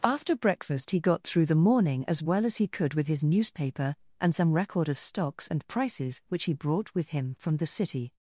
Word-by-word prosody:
After 295 +7 +2
breakfast 170 - -1
he 185 - +2
got 170 0 +2
through 170 -2 +2
the 160 0 +4
morning 175 - +4
as 160 -2 +1
well 180 +6 +2
as 235 -2 +1
he 210 - +1
could 155 -5 -2
with 150 -1 +1
his 155 0 0
newspaper, 150 -6 0 0.2
and 175 -1 +3
some 165 -1 +3
record 175 -1 0
of 145 -2 -2
stocks 150 -1 -1
and 155 -4 -4
prices 215 - -2
which 175 -2 -1
he 170 - 0
brought 155 +9 -3
with 170 -5 -2
him 135 -5 -4
from 160 -2 -1
the 165 +1 -2
City. 140 - -1
165 Hz, 215 wpm, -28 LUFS, 145-195 Hz, 0.2 s, the